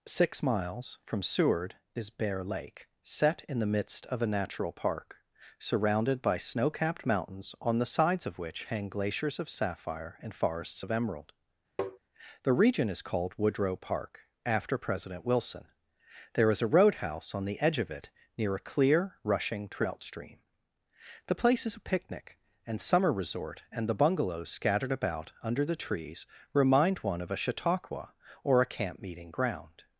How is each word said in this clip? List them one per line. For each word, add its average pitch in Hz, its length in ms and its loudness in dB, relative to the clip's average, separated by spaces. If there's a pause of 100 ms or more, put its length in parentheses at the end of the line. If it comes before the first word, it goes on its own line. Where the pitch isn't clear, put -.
Six - 340 2
miles 104 640 -2
from 104 180 -2
Seward 98 540 2 (180)
is 110 160 -4
Bear 98 340 -2
Lake, 92 460 -8 (140)
set - 440 0
in 131 120 -2
the 107 80 0
midst 104 400 -2
of 120 160 -2
a 113 40 0
natural 101 440 -2
park - 460 -6 (420)
surrounded 110 640 2
by 92 160 2
snow 123 320 0
capped 160 340 -4
mountains 95 560 -2
on 117 160 2
the 120 80 2
sides 175 400 2
of - 140 -6
which 82 260 -8
hang 101 240 -4
glaciers 104 480 -2
of 156 100 -6
sapphire 82 720 -4
and - 140 -10
forests 82 500 -2
of 95 80 -10
emerald. 107 440 -2 (1080)
The 131 120 2
region 160 360 4
is 90 140 -4
called 90 340 -2
Woodrow 101 400 0
Park - 520 -6 (140)
after 120 360 0
President 92 480 -4
Wilson. - 400 0 (680)
There 110 160 6
is 107 140 2
a 110 100 2
roadhouse 143 640 2
on 98 100 -4
the 101 140 -4
edge 151 180 2
of 90 140 -2
it 71 180 -8 (260)
near 101 200 0
a - 120 -8
clear, 151 560 2
rushing 101 460 0
trout - 340 -4
stream. - 360 -12 (880)
The 277 80 0
place 247 320 4
is 220 80 -2
a - 60 -12
picnic - 580 -6 (260)
and 110 160 -2
summer 180 320 4
resort 85 480 -4 (100)
and 113 160 -2
the 107 80 0
bungalows 104 540 2
scattered 113 440 0
about 82 400 -4 (100)
under 120 240 0
the 165 80 -2
trees 80 500 -6 (300)
remind 143 440 6
one 87 220 -2
of 90 100 -4
a 98 60 0
Chautauqua - 800 -2 (280)
or 127 200 6
a - 80 0
camp 95 320 -6
meeting 87 260 -10
ground. 85 540 -4 (160)